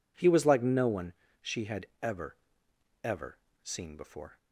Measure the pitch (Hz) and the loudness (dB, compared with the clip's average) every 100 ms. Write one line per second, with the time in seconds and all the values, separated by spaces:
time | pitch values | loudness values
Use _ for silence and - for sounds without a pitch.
0 | _ - 180 170 147 135 123 131 127 98 | _ 2 4 6 6 4 4 2 2 0
1 | 87 - _ _ - 123 107 101 - _ | -4 -12 _ _ -8 -8 -6 -8 -8 _
2 | 117 92 73 _ _ _ _ _ _ _ | -6 -6 -10 _ _ _ _ _ _ _
3 | 120 98 65 - _ _ - - 85 76 | -6 -6 -8 -16 _ _ -12 -10 -10 -14
4 | - - 76 - _ | -14 -14 -16 -20 _